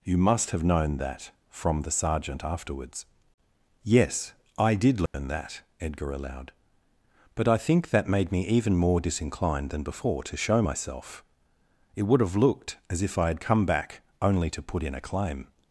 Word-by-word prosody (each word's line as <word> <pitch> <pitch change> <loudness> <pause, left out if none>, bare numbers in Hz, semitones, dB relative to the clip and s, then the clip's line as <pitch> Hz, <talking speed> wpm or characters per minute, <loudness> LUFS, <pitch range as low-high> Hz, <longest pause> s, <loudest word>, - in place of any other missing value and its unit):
You 90 -1 0
must 105 +5 +4
have 80 - -3
known 80 -4 +2
that 70 -1 -7 0.2
from 80 -3 -2
the - - -9
sergeant 80 -2 -1
afterwards." 65 -3 -7 0.8
"Yes, - - +4 0.3
I 110 0 +4
did 125 +4 +4
learn 70 -6 -3
that," 75 +1 -7 0.2
Edgar 75 -2 -7
allowed, 65 -2 -10 0.8
"but 115 - -1
I 115 -1 +6
think 160 +9 +2
that 105 -2 +3
made 95 -2 +1
me 95 +1 -1
even 110 -5 +3
more 85 0 +3
disinclined 75 -4 -2
than 75 +2 -6
before - - -4
to - - -7
show - - +3
myself; - - -4 0.7
it 105 - -1
would 130 +6 +5
have 100 -4 +1
looked 105 - +2
as 85 - -3
if 100 -1 -3
I 85 - +3
had 80 -1 -1
come 110 +1 +3
back 90 - -2 0.2
only 95 -5 +2
to - - -7
put - - -5
in - - -4
a - - -8
claim." 85 -9 -5
85 Hz, 175 wpm, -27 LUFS, 75-105 Hz, 0.8 s, I